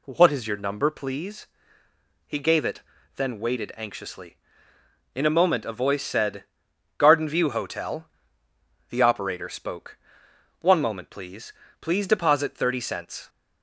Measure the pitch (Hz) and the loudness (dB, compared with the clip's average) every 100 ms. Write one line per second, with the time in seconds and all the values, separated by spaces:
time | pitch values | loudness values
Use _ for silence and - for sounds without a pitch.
0 | - 123 170 139 107 104 101 104 151 - | -12 6 6 6 -4 -4 -4 0 -2 -2
1 | 135 135 185 208 - _ _ _ _ _ | -6 -6 -8 -12 -20 _ _ _ _ _
2 | _ _ _ 143 151 165 117 - _ _ | _ _ _ -2 2 2 0 -8 _ _
3 | _ - 135 110 113 123 101 - 110 - | _ -6 -4 -2 -2 -2 -6 -10 -12 -10
4 | 101 - 90 _ _ _ _ _ _ _ | -14 -14 -18 _ _ _ _ _ _ _
5 | _ - 151 160 180 123 107 110 135 139 | _ -2 0 2 2 0 -4 -2 0 0
6 | - 120 107 101 _ _ _ _ _ _ | -2 -2 -2 -4 _ _ _ _ _ _
7 | 147 160 156 160 160 113 95 104 92 139 | 8 8 4 0 0 0 -4 -6 -6 -6
8 | 165 _ _ _ _ _ _ _ _ 120 | -10 _ _ _ _ _ _ _ _ 2
9 | 120 117 98 90 90 - 104 87 - - | 4 4 -4 -4 -8 -8 -8 -8 -12 -20
10 | _ - _ _ _ _ 170 175 123 98 | _ -20 _ _ _ _ 4 4 4 -4
11 | 90 - 92 98 - - - _ - 190 | -10 -12 -12 -12 -18 -20 -20 _ -2 -2
12 | 190 - 165 147 139 - 127 127 - 92 | 0 0 2 2 0 -2 -2 -2 -6 -8
13 | 85 - - _ _ _ | -8 -16 -16 _ _ _